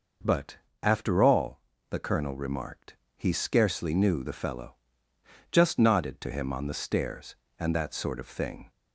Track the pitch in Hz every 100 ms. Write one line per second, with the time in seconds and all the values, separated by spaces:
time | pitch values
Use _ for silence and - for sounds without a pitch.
0 | _ _ 107 80 - - _ _ 107 107
1 | - 90 131 110 60 64 _ _ _ 85
2 | - 92 71 67 67 67 58 - - -
3 | _ _ 95 82 - 120 104 - 85 85
4 | 101 78 65 - 80 64 60 _ _ _
5 | _ _ _ - _ 170 170 - 113 98
6 | 69 65 62 67 67 65 71 73 - 98
7 | 64 55 - - _ _ 82 82 78 -
8 | 76 64 - - 69 50 - _ _